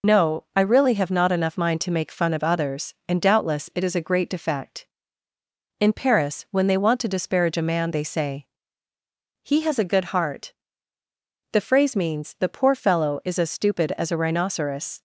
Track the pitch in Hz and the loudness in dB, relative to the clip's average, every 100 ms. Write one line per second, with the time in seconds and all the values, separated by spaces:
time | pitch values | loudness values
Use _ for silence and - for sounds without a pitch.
0 | 202 214 160 156 _ 196 196 247 277 202 | 4 4 4 -2 _ 0 4 4 4 0
1 | 180 185 180 175 160 - 170 165 - 165 | 0 2 2 2 -2 -2 -2 -2 -2 -2
2 | 156 - 165 160 160 170 143 139 - _ | -4 -2 -2 0 0 0 -2 -4 -10 _
3 | - 180 190 214 165 151 - - 180 170 | -4 0 2 2 0 -4 -4 -4 -2 -2
4 | 156 185 180 175 - 143 - - - _ | -2 -2 -2 -4 -4 -6 -8 -18 -20 _
5 | _ _ _ _ _ _ _ _ 208 - | _ _ _ _ _ _ _ _ 0 2
6 | 262 208 147 - - 190 190 190 202 247 | 2 2 2 -6 -4 0 2 2 2 0
7 | 208 185 - 185 175 165 165 165 165 160 | -2 -4 -2 0 0 0 -2 -2 -2 -4
8 | 151 - 147 139 - _ _ _ _ _ | -4 -4 -4 -6 -14 _ _ _ _ _
9 | _ _ _ _ - 302 311 262 185 196 | _ _ _ _ -2 0 0 -2 0 0
10 | 180 185 156 139 - _ _ _ _ _ | 0 -2 -2 -6 -14 _ _ _ _ _
11 | _ _ _ _ _ 214 - 269 285 208 | _ _ _ _ _ -2 2 2 2 0
12 | 165 151 151 - 180 - 269 269 202 175 | -2 -4 -8 -4 -6 2 2 2 2 2
13 | 151 147 - 175 165 - 208 202 156 - | 2 -2 -4 -2 -4 0 -2 0 -2 -2
14 | 165 160 165 165 185 - 147 139 - - | -4 -2 0 -2 -2 -4 -4 -4 -10 -12